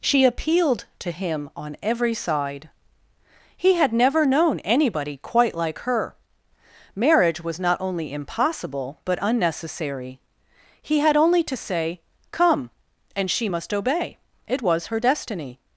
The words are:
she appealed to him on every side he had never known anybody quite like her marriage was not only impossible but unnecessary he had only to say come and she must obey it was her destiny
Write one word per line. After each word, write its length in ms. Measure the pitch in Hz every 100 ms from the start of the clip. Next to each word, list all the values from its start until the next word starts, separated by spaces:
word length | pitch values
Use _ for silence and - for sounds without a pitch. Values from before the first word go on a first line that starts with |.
she 220 | - 277
appealed 600 | 254 240 - 339 330 240 - _
to 140 | 180
him 400 | 160 185 156 143
on 220 | - 151 147
every 320 | 202 233 240
side 560 | 226 - 151 143 143 - _ _ _ _ _ _ _ _
he 200 | _ 370
had 180 | 349 285
never 320 | 226 254 302
known 340 | 285 277 339 180
anybody 560 | - 254 285 156 143 139
quite 360 | - 233 240
like 240 | 170 165 156
her 360 | - 240 139 _ _ _ _ _ _ - -
marriage 460 | - 254 311 175 165
was 180 | 165 165
not 200 | 180 175
only 320 | 190 175 151
impossible 880 | 147 143 - 285 - 160 139 131 -
but 140 | - 180
unnecessary 960 | 208 240 175 - 160 - 147 135 127 131 _ _ _ _ _ _
he 180 | - 302
had 160 | 302
only 280 | 294 330 349
to 120 | 330
say 460 | 262 - 175 160 175 _ _ _
come 400 | - 349 214 120 _ _ _ _
and 140 | - 190
she 180 | - 220
must 280 | 170 -
obey 440 | 208 208 330 151 - _ _ -
it 140 | 247
was 260 | 220 165 -
her 140 | 226
destiny 600 | 233 294 - 190 139 123 _